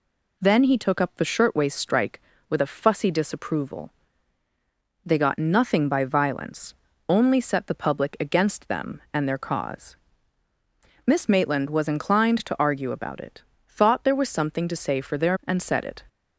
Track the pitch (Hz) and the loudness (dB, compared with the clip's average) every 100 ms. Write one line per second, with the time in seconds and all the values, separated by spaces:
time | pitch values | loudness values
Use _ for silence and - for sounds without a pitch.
0 | _ _ _ _ 190 220 269 254 - 185 | _ _ _ _ 4 4 4 2 0 0
1 | 185 - 160 - 233 - 143 - - 131 | -2 -2 -4 2 0 2 -2 -2 -2 0
2 | 98 - _ _ _ 151 139 - 220 208 | 0 -6 _ _ _ -2 -2 2 2 2
3 | 196 160 151 - - 156 135 - 76 _ | 0 0 -4 -8 -4 -4 -4 -10 -14 _
4 | _ _ _ _ _ _ _ _ _ _ | _ _ _ _ _ _ _ _ _ _
5 | 175 156 143 - 160 196 247 170 143 135 | -2 2 2 2 2 2 2 0 0 0
6 | 135 147 143 - - - - _ _ _ | 0 0 0 -2 -10 -14 -16 _ _ _
7 | - 190 254 262 - 185 - 160 156 147 | 0 4 4 2 0 -4 -2 -2 -2 0
8 | 143 - 147 170 202 - _ 87 - - | -2 -4 0 2 2 -2 _ -6 -6 -14
9 | _ 147 139 135 - 135 58 - - _ | _ -4 -2 -4 -4 -4 -4 -12 -18 _
10 | _ _ _ _ _ _ _ _ _ _ | _ _ _ _ _ _ _ _ _ _
11 | - 330 - 190 - 143 139 156 151 151 | 0 2 2 2 2 -2 0 0 0 -2
12 | - 208 226 233 - - 147 139 131 110 | 0 2 2 0 -4 0 0 0 -4 -6
13 | - 67 - - _ _ _ - 214 247 | -8 -10 -14 -18 _ _ _ 2 4 4
14 | 269 269 269 - 156 160 170 170 - 135 | 2 0 0 -2 -2 -2 -4 -4 -2 -4
15 | - 147 165 185 - 185 - 131 - - | -2 -2 0 0 -2 -4 -2 -4 -4 -14
16 | - _ _ | -20 _ _